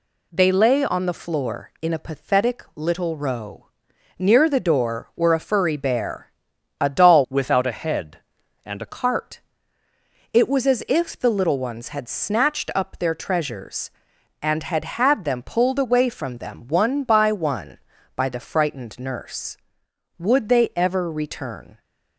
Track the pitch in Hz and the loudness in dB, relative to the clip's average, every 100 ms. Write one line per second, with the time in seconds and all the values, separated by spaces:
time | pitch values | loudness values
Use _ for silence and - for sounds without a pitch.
0 | _ _ _ 165 185 190 226 277 285 180 | _ _ _ 0 2 4 4 4 0 -2
1 | 180 170 - 160 127 107 - _ 165 160 | -2 -6 -4 -4 -4 -6 -12 _ -4 -4
2 | - 156 _ 196 226 240 - - 160 175 | -6 -12 _ 2 2 -4 -14 -6 -4 -2
3 | 175 156 143 123 104 95 _ _ _ _ | -4 -4 -4 -4 -8 -14 _ _ _ _
4 | _ - 185 240 311 269 180 143 117 113 | _ -2 4 6 6 2 2 2 0 -4
5 | - - 170 165 - 208 175 151 139 120 | -10 0 2 2 0 0 0 -2 -2 0
6 | 98 62 - _ _ _ _ _ 143 139 | -2 -6 -14 _ _ _ _ _ -2 6
7 | 180 160 131 135 131 131 127 - 160 120 | 8 8 4 -2 2 0 0 -4 -4 -4
8 | 78 - _ _ _ _ - 101 - - | -6 -18 _ _ _ _ -12 -10 -10 -4
9 | 247 233 - - _ _ _ _ _ _ | -2 -2 -6 -20 _ _ _ _ _ _
10 | _ _ _ 233 208 277 247 240 - 311 | _ _ _ 2 4 2 2 0 2 0
11 | 349 - 247 202 180 135 127 113 - 143 | 0 -2 0 2 0 0 -4 -8 -8 -10
12 | 123 - - 214 285 294 - - - - | -8 -10 -4 0 0 -2 -4 -4 -6 -4
13 | 170 160 - 180 143 104 - - - _ | -4 -2 -2 -2 -2 -8 -10 -10 -12 _
14 | _ _ _ _ 156 156 - 165 - - | _ _ _ _ -4 -4 -2 -4 -4 0
15 | 262 277 147 123 - 233 247 262 247 240 | 2 2 -2 -4 -4 0 0 0 2 2
16 | 254 - 135 120 90 98 120 165 226 285 | 2 -2 -8 -6 -10 -12 -2 2 2 0
17 | 254 214 214 208 156 117 73 - _ _ | 2 2 4 0 -2 -2 -6 -16 _ _
18 | _ - 131 120 - 160 151 - 117 - | _ -4 -4 -4 -2 0 0 -2 -12 -8
19 | 131 117 - - - - _ _ _ _ | -6 -6 -8 -12 -12 -16 _ _ _ _
20 | _ _ 170 262 214 240 240 - 180 185 | _ _ 2 2 4 2 2 0 0 0
21 | 175 156 151 - 131 95 58 110 _ _ | -2 -4 -6 -6 -8 -8 -14 -20 _ _
22 | _ | _